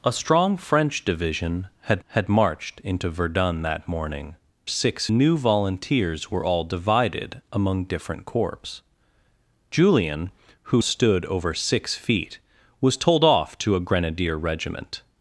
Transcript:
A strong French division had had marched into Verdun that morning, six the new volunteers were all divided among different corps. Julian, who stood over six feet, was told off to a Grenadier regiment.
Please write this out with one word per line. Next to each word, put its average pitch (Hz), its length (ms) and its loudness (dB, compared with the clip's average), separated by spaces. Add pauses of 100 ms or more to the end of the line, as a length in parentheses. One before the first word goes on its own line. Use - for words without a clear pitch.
A 123 80 2
strong 180 460 2
French 151 480 0
division 85 600 -2 (140)
had 101 260 0
had 104 220 0
marched 104 520 0
into 92 300 -4
Verdun 85 520 -2
that 80 240 -6
morning, 76 480 -6 (300)
six - 420 -4
the - 40 -6
new 143 280 4
volunteers 101 920 0
were 92 140 -4
all 85 200 0
divided 95 760 -2 (100)
among 95 340 0
different 87 420 -8
corps. - 560 -6 (880)
Julian, 95 600 2 (340)
who 120 180 2
stood 104 480 2
over 85 260 -2
six - 420 -2
feet, - 440 -2 (420)
was 131 160 2
told 165 260 4
off 117 360 4
to 101 160 2
a 90 40 2
Grenadier 85 600 0
regiment. - 640 -6 (180)